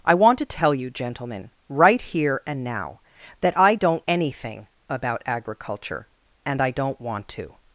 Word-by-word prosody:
I 165 - +6
want 230 +7 +7
to 300 - -2
tell 155 - +2
you, 130 -2 -5
gentlemen, 120 -5 -9 0.2
right 180 - +6
here 150 -5 -1
and 145 -4 -5
now, 120 -1 -7 0.4
that 180 -2 +1
I 195 +3 +8
don't 175 -7 0
anything 130 -11 -2 0.2
about 125 -3 -4
agriculture 110 -2 -7 0.4
and 140 -1 -2
I 130 -1 +2
don't 135 +1 -4
want 115 -4 -8
to. - - -6
135 Hz, 165 wpm, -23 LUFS, 120-170 Hz, 0.4 s, I